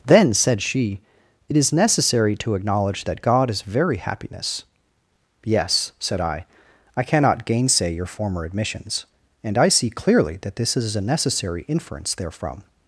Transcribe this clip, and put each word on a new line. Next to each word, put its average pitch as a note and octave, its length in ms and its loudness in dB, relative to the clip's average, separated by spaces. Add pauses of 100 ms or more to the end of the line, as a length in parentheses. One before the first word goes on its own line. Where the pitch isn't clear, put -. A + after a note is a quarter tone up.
'Then,' E3+ 280 8
said G#2+ 280 2
she, G2+ 400 -2 (480)
'it D3 80 2
is C#3+ 160 4
necessary B2+ 640 2
to A2 180 -2
acknowledge G2 480 -2
that - 200 -6
God B2 300 2
is G2 120 -4
very B2+ 340 0
happiness.' - 680 -8 (800)
'Yes,' G#2 540 0
said F#2+ 220 -4
I; D#2 240 -2 (520)
'I C3 60 0
cannot C3+ 420 2
gainsay A#2 480 0
your F2 140 -4
former F#2 380 -4
admissions, - 600 -6 (360)
and G#2+ 140 -2
I C3 120 6
see - 200 2
clearly F#2 540 2
that G2+ 140 -8
this A#2 200 -2
is A2 180 -2
a G#2 60 0
necessary G2 680 -2
inference - 460 -4
therefrom.' E2 480 -8 (240)